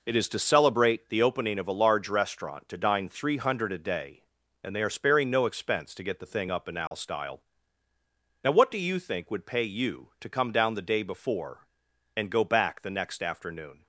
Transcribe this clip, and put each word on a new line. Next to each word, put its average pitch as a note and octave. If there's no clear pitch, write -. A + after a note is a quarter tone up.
It A#2
is A2
to G#2+
celebrate A#2+
the A2
opening A#2
of F2+
a G2
large G#2+
restaurant F#2+
to F#2+
dine G2+
three D3
hundred A#2
a F#2
day, D#2
and G2
they G#2
are G#2
sparing C#3+
no B2+
expense G#2
to G2
get F#2
the F#2
thing F#2
up F2
in E2+
Al E2
style. C#2+
Now, C3+
what A3
do A3
you F#3
think F2+
would G2+
pay A#2+
you G2+
to -
come B2
down A2+
the G2+
day G#2+
before, F#2
and G#2
go A2+
back A2
the G2
next F#2+
afternoon?" E2